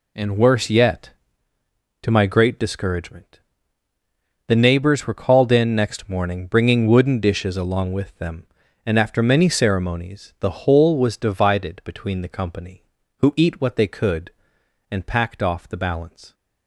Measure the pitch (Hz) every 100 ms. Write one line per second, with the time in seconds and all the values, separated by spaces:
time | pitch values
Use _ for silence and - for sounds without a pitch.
0 | _ - 104 101 123 127 - 107 117 -
1 | - _ _ _ _ _ _ _ _ _
2 | - 113 101 113 117 - 110 - 95 90
3 | - 87 _ _ _ _ _ _ _ _
4 | _ _ _ _ - 113 123 135 147 143
5 | - 107 - 131 120 120 117 110 104 -
6 | - 92 87 90 90 113 117 120 110 120
7 | 131 127 101 98 98 92 92 95 92 95
8 | 95 _ 87 82 - _ _ _ - 110
9 | 107 - 117 139 180 - 117 95 90 85
10 | 87 98 - _ 98 - - 143 160 151
11 | 123 - 113 98 101 101 90 - - -
12 | 101 92 87 - 92 - 90 95 _ _
13 | _ _ 139 151 170 - 127 - 104 -
14 | 107 82 90 _ _ _ _ _ _ 101
15 | - 120 117 - 95 87 _ 90 92 85
16 | 80 _ - _ _ _